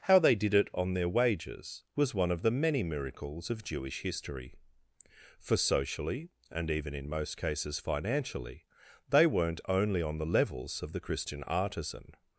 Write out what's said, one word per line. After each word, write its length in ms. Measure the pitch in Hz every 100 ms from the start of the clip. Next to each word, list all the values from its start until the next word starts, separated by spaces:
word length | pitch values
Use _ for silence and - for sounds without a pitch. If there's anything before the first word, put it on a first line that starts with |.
How 120 | - 190
they 180 | 156
did 180 | 110 104
it 160 | 101 101
on 200 | 92 92
their 160 | 92 87
wages 720 | 101 123 95 - 55 - - _
was 200 | - 143
one 160 | 101 90
of 100 | 87
the 100 | 110
many 300 | 123 160 143
miracles 680 | 87 73 67 - 71 80 -
of 140 | 113
Jewish 380 | - 73 67 -
history. 540 | 95 - - 67 62 - - _ _ _ _ - - -
For 200 | - 110
socially 720 | - 73 69 - 76 113 170 _ _
and 200 | 82 80
even 240 | 78 73
in 160 | 71 69
most 280 | 78 76 -
cases 440 | 82 76 76 73
financially 840 | - 73 90 139 135 67 60 - _ _ - - _
they 180 | 139 165
weren't 340 | 101 85 82 -
only 340 | 95 104 95
on 160 | 78 78
the 80 | 78
levels 560 | 104 131 67 65 -
of 100 | 80
the 80 | 85
Christian 440 | - 80 - 73
artisan. 680 | - 85 101 - 80 - - - _